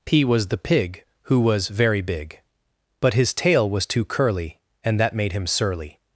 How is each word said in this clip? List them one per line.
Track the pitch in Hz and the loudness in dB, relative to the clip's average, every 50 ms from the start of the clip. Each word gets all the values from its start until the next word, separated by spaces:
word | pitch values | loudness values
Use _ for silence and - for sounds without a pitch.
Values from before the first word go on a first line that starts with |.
| _ | _
P | - 160 156 139 | 2 2 4 4
was | 123 117 113 104 | 4 2 0 0
the | 95 110 | -2 -4
pig, | 98 - - 170 143 98 90 92 - _ _ _ _ _ | -6 -2 0 0 0 0 -4 -10 -16 _ _ _ _ _
Who | - 135 123 | 0 2 4
was | 113 113 107 101 92 - | 4 2 2 0 -2 -4
very | 101 104 120 113 107 101 | 0 2 2 2 2 0
big; | 95 92 87 78 78 76 - - _ _ _ _ _ _ _ _ _ _ _ _ | -2 -4 -6 -6 -8 -12 -16 -20 _ _ _ _ _ _ _ _ _ _ _ _
But | - 127 107 | 0 2 2
his | 123 127 - - | 2 0 0 -2
tail | - - 180 175 135 110 101 | -2 0 2 2 4 2 2
was | 101 101 - | 0 -2 -4
too | - - 123 107 | -2 -2 -4 -2
curly, | _ - - 139 120 101 90 82 80 - _ _ _ _ _ - | _ -2 0 0 0 0 -2 -6 -8 -12 _ _ _ _ _ -4
And | 113 110 104 | -2 0 0
that | 110 110 110 | 0 0 0
made | 110 104 101 | -2 -4 -2
him | 85 104 92 | -4 -4 -4
surly. | 85 - - 113 98 90 82 78 76 - _ _ _ _ | -4 -2 -2 -2 -2 -2 -6 -8 -14 -16 _ _ _ _